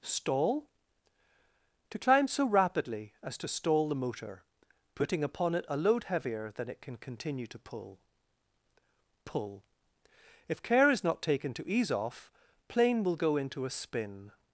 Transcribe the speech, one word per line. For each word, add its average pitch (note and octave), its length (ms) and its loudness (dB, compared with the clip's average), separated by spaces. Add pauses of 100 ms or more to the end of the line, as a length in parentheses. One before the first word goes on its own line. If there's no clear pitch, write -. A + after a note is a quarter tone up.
Stall E3+ 640 -2 (1300)
To - 80 -8
climb C4+ 280 6
so C#4 180 0
rapidly E3 760 2
as - 160 -8
to D#3+ 120 -8
stall D#3 420 2
the D3 60 0
motor, A2+ 480 -6 (500)
putting - 280 -2
upon E3+ 320 0
it F3 140 -2
a C#3+ 80 -2
load G#3 280 4
heavier A2+ 520 -2
than A#2+ 140 -4
it - 100 -10
can B2+ 160 -10
continue B2+ 520 -6
to - 100 -14
pull G#2 420 -12 (1300)
pull. G2+ 360 -8 (840)
If - 140 -4
care C4 280 6
is B3 140 0
not E3+ 180 0
taken C3+ 320 0
to - 140 -8
ease G#3+ 240 2
off, A2 400 -4 (360)
plane A#3 360 2
will F3+ 120 2
go D3+ 200 2
into C3+ 300 -2
a B2+ 40 -6
spin. G2+ 640 -6 (220)